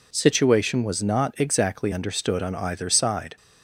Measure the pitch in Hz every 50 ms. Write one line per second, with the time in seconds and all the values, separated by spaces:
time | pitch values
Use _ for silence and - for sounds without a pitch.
0 | _ _ - - - 147 - - 139 127 117 107 98 - - 127 117 107 90 90
1 | 104 101 104 123 139 127 - - 147 143 - - 107 95 - - - 104 90 92
2 | 90 104 - - - - 95 90 92 92 92 - 98 90 87 - 90 90 - -
3 | - 117 104 85 78 78 - _ _ _ _ _